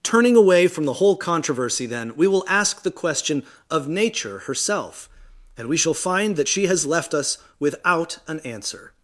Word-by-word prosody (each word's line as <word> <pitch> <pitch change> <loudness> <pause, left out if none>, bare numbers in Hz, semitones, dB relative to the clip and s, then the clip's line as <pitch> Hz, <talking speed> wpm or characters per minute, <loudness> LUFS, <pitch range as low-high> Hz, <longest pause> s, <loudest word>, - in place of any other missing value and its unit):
Turning 235 +1 +5
away 185 -5 +7
from 165 -4 -5
the 135 - -1
whole 195 +7 +3
controversy, 130 -8 -2
then, 115 -1 -8
we - - +3
will 190 -1 +1
ask 205 +1 +2
the 185 - -3
question 155 -3 -2 0.3
of 160 -3 -2
nature 200 - -2
herself, - - -4 0.5
and 115 - -11
we 160 +4 -1
shall 160 0 +3
find 190 +5 -1
that - - 0
she 195 0 +2
has 180 -5 +2
left 165 +2 -2
us 145 -1 0 0.2
without 165 +3 -1
an 160 0 -8
answer. 115 -8 -10
170 Hz, 180 wpm, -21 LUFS, 145-195 Hz, 0.5 s, away